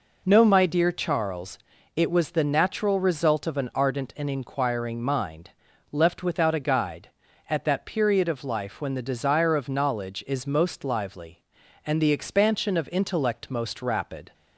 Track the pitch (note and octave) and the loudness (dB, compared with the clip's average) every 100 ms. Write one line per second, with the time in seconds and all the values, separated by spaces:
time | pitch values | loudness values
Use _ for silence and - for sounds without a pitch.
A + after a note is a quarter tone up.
0 | _ _ F#3 G#3 A3+ F#3+ F#3 F3 F3 F3 | _ _ 4 6 8 6 4 4 2 0
1 | - C3+ G2+ F2+ F#2 - _ _ _ - | -2 0 0 -4 -8 -14 _ _ _ -2
2 | E3+ F3 D#3 E3 D3 D3 F#3 - G#3 G3 | 2 2 0 0 2 2 0 0 0 2
3 | F#3 D#3+ D#3+ D3+ - C#3+ B2+ - C#3 C3 | 0 2 2 2 0 -4 -4 0 0 0
4 | C3 - C#3+ C#3 A#2+ - B2 A#2+ A#2+ A#2 | -6 -6 -4 -4 -6 -2 -2 0 -4 -4
5 | B2 C#3+ F2+ D#2+ E2+ _ _ _ _ C#3+ | -2 -2 -4 -10 -20 _ _ _ _ 2
6 | E3+ - F3+ E3 D#3+ D#3 C#3 C3 F#2+ E2 | 2 2 -4 0 0 0 0 0 -2 -8
7 | - _ _ _ - D3 - C#3 - G#3+ | -18 _ _ _ -6 -4 -2 -2 -4 -2
8 | G#3+ G3 E3+ C#3+ C#3 A2 G2+ - C#3 C3 | 2 2 0 -2 -4 -4 -4 -6 -4 -4
9 | B2 A#2+ C#3 D3+ E3 D3+ C3+ C3+ C#3+ A2 | -4 -2 0 2 2 0 -2 -2 0 -2
10 | F#2+ G2 - C3+ C#3 D3 F3+ - C#3 A#2 | -6 -10 -6 -6 -2 0 0 -2 -4 -2
11 | G2 F#2 E2 E2 _ _ _ _ - D#3 | -4 -10 -16 -18 _ _ _ _ -2 2
12 | D#3 D3 - G3+ G#3+ G#3+ - F3+ C#3 F3+ | 2 2 0 2 2 0 -2 -2 -2 -2
13 | G3 F3 C3 - - B2 A#2 - B2 G#2+ | -2 0 -2 -4 -6 -6 -6 -6 -2 -2
14 | F2+ D2+ E2 _ _ | -4 -10 -14 _ _